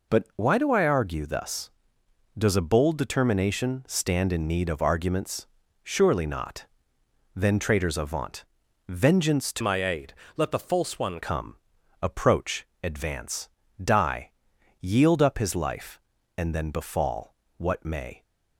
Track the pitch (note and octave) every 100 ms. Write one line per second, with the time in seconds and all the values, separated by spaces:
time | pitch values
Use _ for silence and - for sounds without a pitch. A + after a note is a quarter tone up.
0 | _ A2 - - A2+ G#3+ D4 A#3 D#3 C#3+
1 | G2+ D#2+ D2 - - - - _ _ _
2 | _ _ _ - G#2+ F#2 D#2+ A2+ D3+ D#3
3 | C#3 C3+ B2 G2 G2 G2+ B2+ C3 - -
4 | - F2+ F#2+ F2 D#2+ E2+ E2+ D#2 D2+ E2
5 | F2+ F#2 - - - _ _ _ - -
6 | G3 G#2+ D#2 C2 - - - _ _ _
7 | _ _ _ F#2+ G2+ G#2 - G#2 F2+ D#2
8 | D2 D#2 G#1+ - _ _ _ _ - F2
9 | B2+ F#3+ D#3 C#3+ - - A2 F#2+ F#2 E2
10 | C2+ - - - D3+ A#2+ - F3+ E3 -
11 | A2 E2+ - D2 A1 - _ _ _ _
12 | F#2+ - C3+ F2+ - - - _ F2 D2
13 | D#2 C2+ - - - _ _ - F#2 G#2+
14 | D#2 B1 - _ _ _ _ _ F#2 A2
15 | D#3 E3 C#3+ - G2+ F2+ C#2+ A#1 - -
16 | _ _ _ - E2 D#2+ D#2 D#2+ - E2+
17 | C#2+ A1+ - _ _ _ E2+ - E2 D2+
18 | B1 - _ _ _